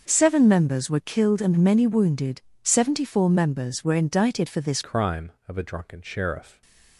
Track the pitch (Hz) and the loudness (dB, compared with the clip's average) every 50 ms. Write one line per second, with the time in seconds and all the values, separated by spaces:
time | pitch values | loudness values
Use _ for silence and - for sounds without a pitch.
0 | _ - - - 311 320 311 302 254 220 196 180 160 135 135 131 131 - 151 151 | _ -4 0 2 2 4 6 6 6 6 6 4 2 0 -2 -4 -4 -2 -4 -4
1 | _ - - 226 214 208 208 196 214 185 175 170 175 190 208 226 240 233 202 226 | _ -4 -2 0 0 2 0 0 0 0 2 4 4 4 4 2 2 2 2 2
2 | 202 170 147 131 143 131 131 - _ - - _ _ - - 240 240 262 294 285 | 0 0 0 -2 -4 -6 -8 -10 _ -20 -20 _ _ 0 0 2 2 0 -2 -4
3 | 277 - - 208 185 180 180 175 170 151 139 135 127 123 123 - - 160 160 165 | -4 -4 0 0 2 4 4 2 2 0 -2 -4 -6 -8 -8 -4 -2 -2 0 0
4 | 165 147 - 185 208 247 - - 175 - - 170 143 151 139 - - - - 117 | 0 0 0 0 0 0 0 -2 -6 -4 -4 -6 -4 -4 -4 -6 -6 -4 -2 -2
5 | 107 92 85 80 80 80 _ _ _ - 90 92 90 - - 85 85 - - 87 | -2 -2 -2 -6 -10 -14 _ _ _ -10 -8 -8 -8 -8 -10 -12 -12 -14 -18 -18
6 | - - - 107 95 87 78 80 - - _ _ _ _ _ _ _ _ _ | -18 -12 -8 -6 -4 -4 -6 -8 -12 -20 _ _ _ _ _ _ _ _ _